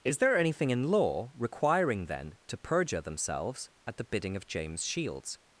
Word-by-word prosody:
Is 130 +3 +2
there 260 +1 +6
anything 160 -4 +3
in 125 +4 +1
law 195 - +3
requiring 120 - +2
then 75 +2 -7
to - - -7
perjure 170 -1 +1
themselves 80 -1 -4 0.2
at - - -9
the - - -5
bidding 95 0 -3
of 100 - -8
James 80 +1 -4
Shields? 65 - -3
125 Hz, 170 wpm, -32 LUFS, -, 0.2 s, there